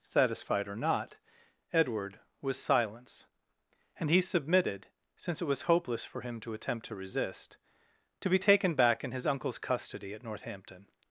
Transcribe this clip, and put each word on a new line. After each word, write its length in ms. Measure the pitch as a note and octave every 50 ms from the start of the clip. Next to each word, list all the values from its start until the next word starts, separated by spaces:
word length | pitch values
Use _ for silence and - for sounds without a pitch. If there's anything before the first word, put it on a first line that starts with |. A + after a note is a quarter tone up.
| _
Satisfied 640 | - - D3+ C3 A#2 A2+ - - - A2+ G2+ G2+
or 80 | G#2 G2+
not, 420 | G#2+ C#3 E3 C#3+ A2 A#2 - - _ _ _ _ _ _ _ _ _ _ _
Edward 480 | - E3 D#3 C#3 A2+ G#2+ G2 G2 G2 - _ _ _ _
was 180 | - C3+ C3+ -
silence; 680 | - - C#3+ B2 A#2 G2+ G#2+ A#2+ B2+ - - - - _ _ _ _ _ _ _ _ _ _ _ _ _ _
and 120 | - E3+ D3
he 120 | E3 F#3
submitted, 680 | F3 - - E3+ C3+ C#3+ F3 F#3 - G#2+ G2 G2 - _ _ _ _ _ _
since 260 | - - - D#3+ -
it 40 | F3
was 180 | D3 C#3 C3 -
hopeless 400 | - E3 F3 - B2+ A#2 A2+ -
for 180 | - - B2+
him 180 | G#2+ B2 A#2 A2+
to 120 | - A#2 A2
attempt 320 | G#2+ - - B2 A2+ -
to 80 | - A2
resist, 640 | F#2+ F#2+ F#2+ G#2 C3+ A#2+ F#2+ F#2+ - - - - _ _ _ _ _ _ _ _ _ _ _ _ _
to 100 | - F3
be 100 | F3+ F#3
taken 360 | - - G3+ G3 - F3+ D#3
back 280 | C3 B2 A#2+ A2+ - -
in 80 | C3
his 160 | C3 C3 B2+
uncle's 300 | D#3 C#3 C3 - C3+ A#2+
custody 560 | - - - B2+ A#2+ - - - G#2 G2+ G2 G2+
at 100 | G#2+ A#2+
Northampton. 640 | A#2 G#2+ G#2 - B2 G#2 F#2+ F#2 - F#2+ F#2 G2 _ _ _ _ _